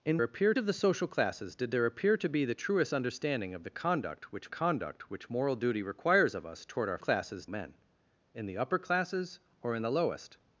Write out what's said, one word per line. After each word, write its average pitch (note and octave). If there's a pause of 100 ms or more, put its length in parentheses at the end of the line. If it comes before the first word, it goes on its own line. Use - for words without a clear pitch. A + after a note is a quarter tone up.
In D#3+
appear G3
of A#3
the G3+
social F#3
classes G2+
did B2
there A#2+
appear G3
to F#3
be C#3+
the A#2
truest F3
understanding B2
of F2
the F#2
conduct B2+
which -
conduct C3+
which -
moral C3
duty A2
requires D3
of D#2+
us E2
toward A2+
our F2+
classes G2
men E2+ (600)
in A2+
the F#2+
upper D3+
classes F3+ (220)
or A#2+
in A2+
the A2+
lowest? C3+ (240)